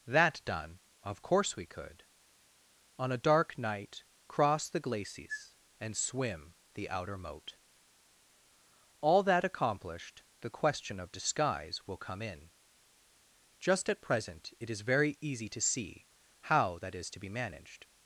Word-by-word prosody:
That - - +6
done, 80 +3 -5 0.2
of 100 0 -8
course 200 +3 +3
we 90 - -9
could, - - -14 0.9
on 130 0 -1
a 125 - 0
dark 155 +7 +5
night, 105 -5 -5 0.2
cross 150 +1 +3
the 175 - -1
glacis 145 - -6 0.2
and 110 -1 -7
swim 100 - -2 0.2
the - - -7
outer 95 +1 -5
moat. 90 - -12 1.5
All 170 +7 +7
that 185 -2 +5
accomplished, 190 - -3 0.2
the - - -7
question 100 - 0
of 90 -2 -11
disguise - - -1
will - - -8
come 95 +3 -9
in. 85 -8 -9 1.1
Just 185 +3 +3
at 210 0 0
present 90 -7 -2
it 115 +1 -10
is 110 -3 -4
very 140 +5 +4
easy 130 -8 -5
to - - -8
see - - +1 0.3
how 85 -2 +4
that 95 0 -9
is 90 - -7
to - - -12
be 100 - -10
managed. 120 +3 -7
115 Hz, 145 wpm, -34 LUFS, 95-150 Hz, 1.5 s, All